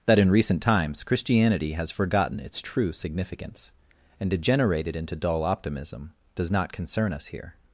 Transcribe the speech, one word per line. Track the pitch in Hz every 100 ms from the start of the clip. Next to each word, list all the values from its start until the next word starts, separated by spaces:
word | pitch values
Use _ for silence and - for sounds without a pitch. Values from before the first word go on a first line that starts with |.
That | - 107
in | 95
recent | 104 - 82
times | - 104 76 76
Christianity | - 123 - 117 113 92 78
has | 80 82
forgotten | - 95 101 82 71
its | 67 -
true | - 135 101
significance, | - 82 82 90 - - - - _ _ _ _ _
and | 95
degenerated | 90 80 135 120 80 80 80
into | 80 80
dull | 87 82
optimism, | 80 95 - 71 73 64 78 _ _ -
does | 87
not | 98 87
concern | - 85 - 110
us | 73 -
here. | - - - _